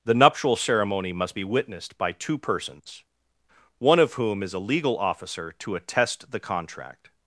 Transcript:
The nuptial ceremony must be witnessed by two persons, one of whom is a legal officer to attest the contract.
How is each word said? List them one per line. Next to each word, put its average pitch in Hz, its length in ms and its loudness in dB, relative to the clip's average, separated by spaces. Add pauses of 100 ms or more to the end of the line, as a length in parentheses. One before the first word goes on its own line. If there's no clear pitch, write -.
The 113 120 2
nuptial 135 400 6
ceremony 101 580 0
must 90 240 -4
be 98 100 -6
witnessed 104 540 -4
by 87 140 -2
two 151 260 -6
persons, - 640 -8 (800)
one 151 180 6
of 156 160 4
whom 104 300 -2
is 92 100 -8
a 92 60 -4
legal 131 360 -2
officer 90 640 -4
to - 160 -8
attest - 560 -2
the - 80 -8
contract. 80 720 -8 (160)